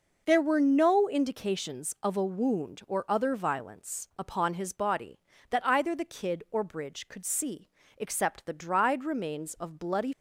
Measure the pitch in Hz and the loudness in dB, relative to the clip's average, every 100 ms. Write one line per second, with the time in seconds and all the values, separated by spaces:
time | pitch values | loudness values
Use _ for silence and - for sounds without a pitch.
0 | _ _ - 330 294 311 277 277 330 392 | _ _ 4 4 6 4 6 6 6 6
1 | 403 285 262 - 202 190 - 127 151 - | 4 2 0 -2 -4 -2 -4 -8 -8 -4
2 | 202 196 190 185 254 196 131 - - 190 | -2 0 -2 0 0 2 -2 -10 -4 -4
3 | - 208 262 247 170 135 104 104 - - | 0 0 2 0 0 -2 -4 -14 -12 -12
4 | - - 190 196 170 175 185 - 208 185 | -12 -12 -6 0 0 0 -6 -2 0 0
5 | 92 - _ _ _ 247 254 269 294 320 | -4 -16 _ _ _ 0 4 2 2 -2
6 | 330 - 190 196 - 226 202 160 143 - | -6 -4 -4 -4 -2 -4 -2 -6 -8 -10
7 | - 196 - - 294 180 - _ _ _ | -14 -10 -6 -4 -4 -6 -14 _ _ _
8 | 214 - 185 - - 156 165 185 226 277 | -6 0 0 0 -10 -10 0 2 4 2
9 | 285 277 165 151 160 - 170 156 175 190 | -2 -2 -2 -4 -8 -8 -10 -6 -2 0
10 | 247 269 | -2 -4